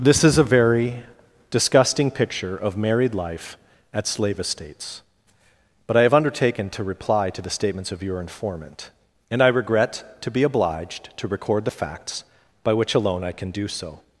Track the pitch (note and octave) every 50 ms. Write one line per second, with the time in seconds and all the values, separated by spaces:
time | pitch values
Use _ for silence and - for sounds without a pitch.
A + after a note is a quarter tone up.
0 | B2+ C#3 C#3+ - - D#3 C#3 D#3+ D3 A2 B2+ B2 A#2 A#2 A#2 A#2 A#2 B2 A#2+ A#2+
1 | - - - _ _ _ _ _ _ _ - A#2+ - - - C3+ B2+ - - -
2 | C#3+ C3+ - - B2 - - - - F#2 F#2+ F#2 F#2+ G#2 F2+ G2+ G#2+ A2 A2+ A#2+
3 | B2+ B2+ A2 F#2 F2 E2+ E2 D#2+ - - - _ _ _ _ _ _ _ - G#2+
4 | - - - - G#2+ G#2 G2 F2+ F2+ - - - E2 D2+ D2 _ - - - -
5 | _ _ _ _ _ _ _ _ _ _ _ _ _ _ _ _ _ - A2+ A#2
6 | A#2+ B2 C#3+ D3+ D#3 C#3+ - - C3+ A#2+ - - G2+ F#2+ - - G#2 F#2+ F#2 -
7 | - - A2 G#2+ G2 F#2+ - - F2+ - - - - G2+ F#2 F#2+ F#2+ - G2+ E2+
8 | F#2+ G2 F#2 F2+ F2 E2+ - - - G#2 F2+ E2 D#2 C#2 - - - - _ _
9 | _ _ _ _ _ _ A#2 B2 C3 B2+ A#2+ B2+ A2 G#2 A2+ G#2+ A#2 B2+ - -
10 | - - - - - B2+ A2+ B2+ C3+ D3 C3+ A#2 F#2+ E2+ D#2 D#2+ F2 F2+ - -
11 | - - - - - G2 G2+ F#2+ - - G#2+ G#2+ G#2+ A#2+ - - G#2+ D2+ C#2+ -
12 | - - - - - _ _ _ _ _ _ _ _ A#2 A2 A2+ A2 - - B2+
13 | G#2 G2 F#2 F2+ F#2 F2+ F2 - G2+ F#2 F2+ G#2 G2+ G2+ - - F#2 E2 D2+ -
14 | _ _ _ _